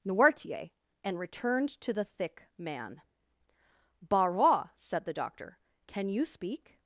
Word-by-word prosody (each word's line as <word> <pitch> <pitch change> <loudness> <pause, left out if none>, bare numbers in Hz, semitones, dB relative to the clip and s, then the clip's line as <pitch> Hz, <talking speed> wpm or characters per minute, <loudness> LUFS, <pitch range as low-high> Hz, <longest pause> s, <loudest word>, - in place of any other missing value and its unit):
Noirtier, 265 +11 +4 0.3
and 195 -3 -3
returned 245 +9 0
to 240 - -1
the 210 -1 -1
thick 185 -4 -7
man. 160 -4 -8 1.0
"Barrois," 190 - +5
said - - -2
the - - -4
doctor, - - -7 0.3
"can 195 -1 -4
you 230 +10 +1
speak?" 295 - -7
200 Hz, 125 wpm, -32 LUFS, 180-255 Hz, 1.0 s, Barrois